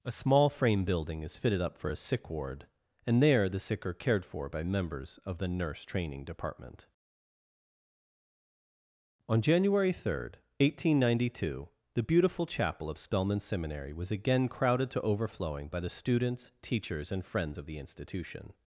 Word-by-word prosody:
A 120 - -5
small 140 +4 +6
frame 120 -9 +3
building 80 -4 -2
is 80 +3 -7
fitted 100 -7 +1
up 85 - -3
for - - -4
a - - -4
sick - - -3
ward 70 +1 -7 0.4
and 120 +2 +5
there 125 -11 +7
the 95 0 -3
sick 105 0 -4
are 90 - -3
cared 105 -1 +1
for 70 - -7
by 75 +2 -5
members 85 -7 -3
of 95 -3 -6
the 95 - -2
nurse 90 -4 -4
training 75 -7 -5
department - - -10 2.4
On 110 0 +4
January 190 - +5
third, - - -5 0.2
eighteen 150 +1 +4
ninety 120 0 +2
two, 70 -2 -4 0.3
the 120 - +1
beautiful 170 +5 +4
chapel 80 - -2
of 80 0 -7
Spelman 100 +5 0
Seminary 75 -8 -5
was 90 +6 -6
again 130 +5 +3
crowded 125 +1 +2
to - - -1
overflowing 100 -9 -2
by 90 +3 -5
the 90 - -4
students, 125 +2 -1
teachers, 90 - -4
and 95 -1 -3
friends 80 -5 -3
of 70 - -10
the 75 -1 -9
institution. 70 - -10
100 Hz, 165 wpm, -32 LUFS, 80-125 Hz, 2.4 s, there